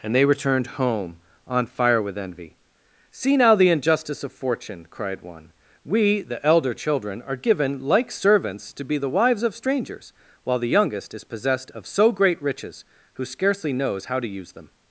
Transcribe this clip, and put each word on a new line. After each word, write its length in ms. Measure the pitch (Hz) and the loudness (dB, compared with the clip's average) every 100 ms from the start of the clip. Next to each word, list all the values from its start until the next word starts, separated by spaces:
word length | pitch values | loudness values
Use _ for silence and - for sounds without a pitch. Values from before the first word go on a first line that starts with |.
And 140 | 110 | 2
they 100 | 123 | 4
returned 420 | 139 135 139 131 120 | 4 2 2 0 -2
home, 500 | - 127 110 90 85 _ _ - | -2 0 0 -4 -12 _ _ -4
on 180 | 123 | -2
fire 360 | 120 - 123 117 | -2 0 2 2
with 160 | 101 95 | 0 -6
envy. 400 | 95 85 85 _ _ _ _ _ _ | -8 -10 -16 _ _ _ _ _ _
"See 260 | - 262 277 | -6 0 4
now 180 | 233 | 6
the 140 | 208 185 | 6 6
injustice 540 | 160 160 160 - 147 | 4 2 0 0 -8
of 80 | 131 | -8
fortune!" 560 | _ 131 117 - 90 82 | _ -2 -2 -4 -12 -14
cried 320 | - 101 95 | -8 -6 -6
one. 320 | 90 82 80 _ _ _ | -10 -14 -18 _ _ _
"We, 380 | 135 214 208 208 | -2 2 4 2
the 220 | - 117 | -4 -2
elder 280 | 147 165 131 | 4 4 2
children, 480 | 110 - 143 104 101 | -4 -2 -2 -2 -8
are 120 | 127 | -6
given 500 | 131 240 170 139 139 | -4 0 2 0 -2
like 260 | 135 196 247 | 0 0 0
servants 640 | - 196 208 107 98 - | 0 2 4 2 -8 -12
to 120 | - | -12
be 120 | 131 147 | -4 -2
the 120 | 135 | 0
wives 340 | 156 247 214 | 2 2 2
of 120 | 226 | -2
strangers, 580 | - 254 277 170 90 - _ _ _ | -4 -4 -2 -4 -10 -16 _ _ _
while 160 | - 127 | -4 -2
the 100 | 117 | 2
youngest 440 | 180 180 104 - | 2 2 -2 -8
is 100 | 110 | -14
possessed 480 | - 110 127 127 - | -10 -4 -2 -2 -4
of 160 | 113 - | -14 -6
so 240 | - 220 | 2 2
great 300 | 190 190 170 | 4 0 2
riches, 440 | 143 - 95 - - _ _ | -4 -4 -10 -14 -20 _ _
who 100 | - | -10
scarcely 480 | 127 - 190 196 156 | -8 -2 -2 0 -4
knows 320 | 131 135 98 | -2 -2 -4
how 140 | 104 127 | -4 -4
to 80 | 120 | -4
use 260 | 98 87 | -8 -12
them. 180 | 95 82 _ _ | -18 -20 _ _